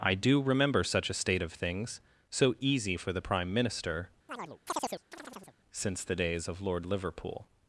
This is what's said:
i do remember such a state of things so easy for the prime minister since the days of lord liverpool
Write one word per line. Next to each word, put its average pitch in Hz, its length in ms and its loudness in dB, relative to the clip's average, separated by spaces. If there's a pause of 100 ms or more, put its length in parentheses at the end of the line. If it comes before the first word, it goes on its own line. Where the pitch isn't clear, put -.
i 95 120 6
do 127 260 4
remember 135 420 4
such - 280 0
a - 20 -4
state 92 300 2
of 82 100 -6
things 95 480 -4 (300)
so 131 280 4
easy 120 380 0
for 92 160 -4
the 90 80 -2
prime 90 340 0
minister 90 580 -2 (1600)
since - 320 -4
the 95 120 -2
days 85 320 0
of 90 120 -6
lord 90 240 0
liverpool 90 640 -4 (200)